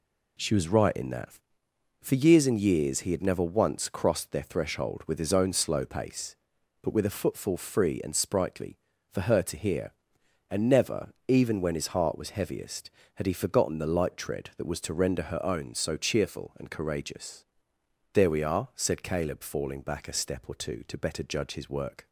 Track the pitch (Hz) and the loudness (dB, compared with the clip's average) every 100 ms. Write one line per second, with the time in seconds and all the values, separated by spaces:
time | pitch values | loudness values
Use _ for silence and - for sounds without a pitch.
0 | _ _ _ - - 104 80 110 101 - | _ _ _ -10 2 2 4 4 4 2
1 | 65 62 - - _ _ _ _ _ _ | -4 -6 -8 -18 _ _ _ _ _ _
2 | - 135 156 165 135 110 98 85 71 65 | -2 4 8 8 8 4 4 4 2 -2
3 | 95 80 95 90 85 101 87 - - - | -2 0 0 0 0 2 2 0 -8 0
4 | 95 82 - 73 - 90 76 - 60 - | 0 0 -4 -6 -4 -4 -4 -4 -6 -6
5 | - 76 78 95 95 90 - 73 65 71 | -6 -4 2 2 2 0 0 -2 -2 -8
6 | 52 - - - _ _ _ _ - 110 | -8 -10 -12 -14 _ _ _ _ -2 0
7 | 98 - - - - 87 - - 85 64 | 0 0 -2 -2 -4 -4 -2 0 0 0
8 | - - - 98 90 - 50 - _ _ | -4 -4 -2 -2 -2 -6 -12 -12 _ _
9 | _ - 92 107 82 76 107 76 50 _ | _ -4 2 2 2 -4 -2 -2 -6 _
10 | _ _ _ _ _ 98 117 135 - 52 | _ _ _ _ _ -2 4 4 4 -4
11 | - _ - 131 120 104 87 82 - 92 | -10 _ 2 4 4 2 0 -2 -2 0
12 | 80 - - 107 85 57 - - - _ | 0 0 -8 -4 -4 -6 -8 -12 -14 _
13 | _ - 92 87 92 127 67 78 78 87 | _ -4 -2 0 2 2 2 0 0 2
14 | 90 - - 50 - - 73 85 - 82 | 0 -2 -8 -8 -10 -8 -6 -6 -4 0
15 | 92 87 80 85 90 87 65 57 - 76 | 2 0 -4 -4 -2 -4 -6 -6 -4 -2
16 | - 113 95 - 50 - - - 76 73 | 0 2 0 -4 -14 -16 -12 -6 -4 -4
17 | - - - - _ _ _ _ _ _ | -6 -12 -14 -18 _ _ _ _ _ _
18 | _ - 92 78 76 90 131 - - 90 | _ 4 4 4 0 -2 -4 -6 -2 -2
19 | - 92 78 65 - 76 69 69 67 71 | -2 -2 -2 -6 -6 -4 -4 -6 -6 -8
20 | - - - 67 - 67 - 57 - 69 | -6 -8 -6 -8 -10 -10 -8 -8 -10 -6
21 | 82 - 69 78 71 - 69 69 67 - | -6 -6 -6 -4 -6 -10 -6 -6 -6 -10
22 | _ | _